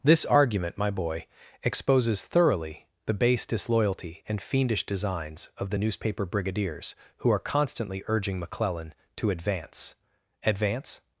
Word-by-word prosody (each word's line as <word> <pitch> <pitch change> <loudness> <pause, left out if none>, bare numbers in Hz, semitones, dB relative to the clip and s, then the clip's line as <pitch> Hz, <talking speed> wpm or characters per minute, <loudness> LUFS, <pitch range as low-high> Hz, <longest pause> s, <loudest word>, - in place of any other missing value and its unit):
This 160 +3 +8
argument, 105 -12 +3
my 105 0 +1
boy, 85 -5 -4 0.4
exposes 120 -6 +4
thoroughly 90 - +2 0.2
the 110 - 0
base 120 +4 +3
disloyalty 100 -6 0
and 105 -2 -3
fiendish 120 -3 +1
designs 90 -6 -2
of 100 - -4
the 100 - -1
newspaper 105 0 -1
brigadiers 95 -2 -3 0.2
who - - +2
are - - +3
constantly 115 -9 -1
urging 100 -4 -1
McClellan 85 -3 -4 0.2
to 105 - 0
advance 90 -1 -2 0.5
advance 105 +4 +1
100 Hz, 130 wpm, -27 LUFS, 95-115 Hz, 0.5 s, This